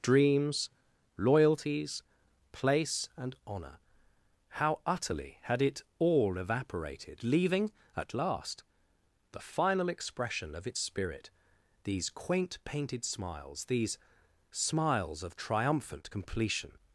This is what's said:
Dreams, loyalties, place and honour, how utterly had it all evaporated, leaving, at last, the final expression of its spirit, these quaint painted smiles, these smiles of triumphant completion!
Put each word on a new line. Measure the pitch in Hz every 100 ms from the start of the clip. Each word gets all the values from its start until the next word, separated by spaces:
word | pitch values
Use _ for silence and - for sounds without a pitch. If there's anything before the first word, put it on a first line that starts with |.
Dreams, | - 135 143 143 147 143 - _ _ _ _
loyalties, | - 107 151 151 156 147 147 - - _ _ _ _ _
place | - 135 147 156 - -
and | - 131 -
honour, | - 101 71 76 _ _ _ _ _ _ _
how | - 151 147
utterly | - 185 - 76 69 -
had | - 123
it | 139 139 - _
all | 165 156 104 90
evaporated, | 92 117 131 90 76 69 - -
leaving, | 117 151 180 185 214 _ _
at | - -
last, | 117 175 135 - - _ _ _ _ _ _ _
the | -
final | - - 180 190 180
expression | - - - 120 - 82
of | 78
its | 98 -
spirit, | - - 92 67 - _ _ _ _ _
these | - 98 78
quaint | - - 180 180 -
painted | - 147 139 123
smiles, | - - 90 78 69 73
these | - 123 107 - _ _ _ _ _
smiles | - - 156 160 120 80 76
of | 87
triumphant | - - 110 131 151 - 76 -
completion! | 101 - 117 110 - 80 - _